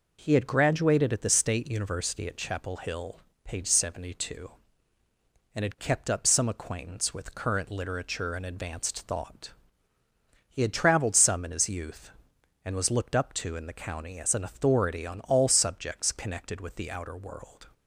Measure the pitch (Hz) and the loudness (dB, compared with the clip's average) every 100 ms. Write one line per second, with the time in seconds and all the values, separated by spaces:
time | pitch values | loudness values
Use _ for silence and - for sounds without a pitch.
0 | _ _ - 147 - 135 151 160 160 151 | _ _ 4 4 4 4 4 6 4 6
1 | 135 113 107 - - 113 - 110 101 90 | 4 0 4 4 4 0 0 -4 -2 -2
2 | - - 90 - - 90 - 92 - 85 | -4 -6 -8 -8 -6 -6 -6 -8 -6 -6
3 | 90 - _ _ - 98 90 - - - | -8 -12 _ _ -8 -6 2 2 2 -8
4 | 90 - - - 90 _ _ _ _ _ | -12 -10 -10 -10 -14 _ _ _ _ _
5 | _ _ _ _ _ 110 104 - - 131 | _ _ _ _ _ -4 -4 -4 -2 0
6 | - 104 - - 120 - - 90 87 101 | 0 0 2 4 2 -2 -8 -10 -8 -4
7 | - 101 - - 123 98 90 101 92 90 | -4 -4 -12 -4 0 0 -2 -6 -6 -6
8 | 87 - 90 87 92 90 90 82 - - | -6 -4 -4 -4 -6 -8 -8 -6 -6 -6
9 | - 87 - - - - _ _ _ _ | -6 -6 -6 -14 -20 -20 _ _ _ _
10 | _ _ _ _ _ - 117 - 170 165 | _ _ _ _ _ -2 0 4 6 6
11 | 123 - - 87 85 87 - 90 78 - | 6 6 6 4 -4 -2 -2 -2 -6 -10
12 | - - _ _ _ _ 92 95 90 120 | -20 -20 _ _ _ _ -6 -2 0 0
13 | - 123 - - 90 82 80 - - 80 | 2 0 0 -6 -6 -6 -8 -10 -8 -8
14 | 80 90 78 110 92 - 139 127 90 85 | -10 -6 -2 -2 -4 0 4 4 2 -2
15 | 85 92 - 131 131 - 87 87 82 - | -6 -8 2 4 6 4 4 -2 -8 -2
16 | - - - 85 - 90 87 - 82 87 | -4 -2 -6 -6 -6 -8 -8 -8 -8 -6
17 | 85 87 95 80 - - - _ | -8 -10 -12 -12 -14 -18 -20 _